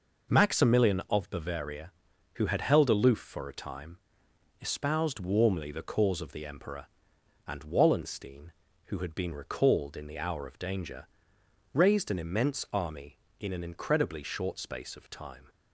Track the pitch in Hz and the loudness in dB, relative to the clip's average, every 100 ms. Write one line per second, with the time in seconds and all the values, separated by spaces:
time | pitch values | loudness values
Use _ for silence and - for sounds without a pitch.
0 | _ _ _ 127 196 - 123 123 117 95 | _ _ _ 4 4 4 6 8 6 4
1 | - 104 90 87 82 85 73 73 85 _ | 2 0 0 -6 -4 -4 -4 -8 -12 _
2 | _ _ _ - 101 101 - 151 135 104 | _ _ _ -2 0 0 4 4 6 6
3 | 123 110 - - 71 - 71 69 78 87 | 4 4 -4 -8 -8 -10 -10 -10 -12 -16
4 | _ _ _ _ _ _ - - 143 156 | _ _ _ _ _ _ -8 -4 -2 0
5 | 160 - 90 104 117 90 76 73 - - | -2 -4 0 4 4 4 -4 -8 -4 0
6 | 104 85 78 78 76 71 - 71 - _ | 2 0 -6 -8 -10 -10 -10 -10 -12 _
7 | _ _ _ _ - 73 76 90 165 151 | _ _ _ _ -10 -10 -2 4 4 4
8 | - - 69 67 85 _ _ _ _ 92 | -2 -10 -12 -14 -18 _ _ _ _ -6
9 | 87 78 87 73 - - 139 92 73 76 | -4 -4 -6 -6 -10 2 4 4 0 -10
10 | 76 76 85 80 69 _ 90 98 80 65 | -10 -6 -4 -4 -8 _ -6 -4 -6 -10
11 | - _ _ _ _ _ _ 135 190 208 | -16 _ _ _ _ _ _ 4 4 4
12 | - 92 82 98 139 131 - 101 85 76 | 0 -4 0 0 0 -2 -4 -2 -2 -6
13 | 71 _ _ _ 101 90 85 85 - 151 | -14 _ _ _ -6 -4 -6 -10 -2 0
14 | 143 80 71 - 95 - - 64 62 - | 0 -4 -8 -4 -4 -4 -10 -10 -10 -16
15 | - - 73 65 65 _ _ | -16 -14 -12 -14 -20 _ _